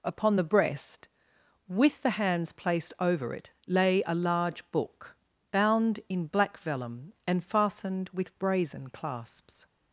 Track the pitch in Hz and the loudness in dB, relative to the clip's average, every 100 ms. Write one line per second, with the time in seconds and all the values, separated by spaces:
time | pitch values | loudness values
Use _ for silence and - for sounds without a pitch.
0 | - - 214 202 160 208 147 139 - - | -6 0 2 2 4 4 2 -4 -12 -18
1 | - _ _ _ _ _ - 185 285 - | -20 _ _ _ _ _ -6 2 2 4
2 | 262 190 196 175 165 - 180 170 - - | -2 0 0 0 -2 -4 -2 -2 -2 -2
3 | 180 170 123 - - _ - 185 185 190 | 0 0 -2 -8 -12 _ -2 2 4 2
4 | - 170 175 175 175 170 - 160 117 _ | 0 -2 0 0 -2 -6 -4 -4 -4 _
5 | - - _ _ _ 196 214 226 226 202 | -20 -20 _ _ _ 2 4 4 2 -2
6 | - 185 156 202 202 - 165 135 120 120 | -4 -4 -2 0 0 -2 -6 -4 -4 -10
7 | 143 _ - 180 165 214 208 - 190 190 | -14 _ -2 -2 2 2 2 -2 -6 -6
8 | 185 180 185 _ 190 190 165 - 131 - | -6 -6 -8 _ 0 0 0 -6 -12 -10
9 | 156 123 113 - - - - _ _ | -8 -8 -10 -18 -20 -20 -20 _ _